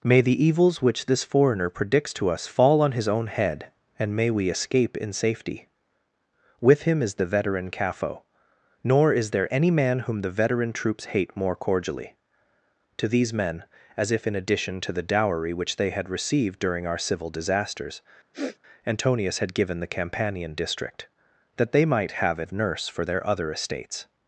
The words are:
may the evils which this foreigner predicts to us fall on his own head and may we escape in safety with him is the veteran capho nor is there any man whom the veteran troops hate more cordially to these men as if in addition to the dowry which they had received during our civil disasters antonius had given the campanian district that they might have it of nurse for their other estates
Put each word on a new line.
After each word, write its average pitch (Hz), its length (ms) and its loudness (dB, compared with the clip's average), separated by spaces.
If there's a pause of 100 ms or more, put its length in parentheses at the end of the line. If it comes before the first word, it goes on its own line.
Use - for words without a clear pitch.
may 127 180 8
the 123 220 2
evils 165 380 4
which 123 240 2
this 131 180 0
foreigner 117 460 2
predicts 117 440 0
to 98 160 0
us 82 180 -4
fall 147 340 6
on 143 120 2
his 113 140 -2
own 110 200 0
head 90 420 -2 (300)
and 104 160 0
may 113 160 2
we 98 180 2
escape - 480 0
in 104 160 -6
safety - 560 -4 (880)
with 135 240 6
him 160 200 2
is 101 120 -2
the 95 100 2
veteran 95 440 -2
capho - 540 -4 (600)
nor 139 300 4
is 117 160 0
there 98 240 0
any 151 160 2
man 131 300 2
whom 113 220 -4
the 95 100 -4
veteran 117 420 0
troops - 400 -4
hate 92 240 0
more 95 180 -2
cordially 87 600 -4 (840)
to 117 100 -2
these 117 240 0
men 90 320 -4 (320)
as 107 140 -2
if 113 160 0
in 107 100 0
addition 95 460 -2
to - 100 -6
the 87 120 -4
dowry 87 500 0
which 87 220 -4
they 98 160 -2
had 95 180 -6
received 98 480 -2
during 87 300 -2
our 85 100 -2
civil 85 320 -4
disasters 82 720 -4 (840)
antonius 113 540 0
had 92 140 -4
given 90 260 0
the 85 160 -8
campanian 90 600 -4
district - 520 -8 (480)
that 120 160 0
they 151 140 4
might 113 380 0
have 85 180 0
it 82 80 -6
of 82 100 -8
nurse 95 360 -4
for 82 180 -4
their 90 200 -4
other 90 240 -2
estates - 560 -8 (220)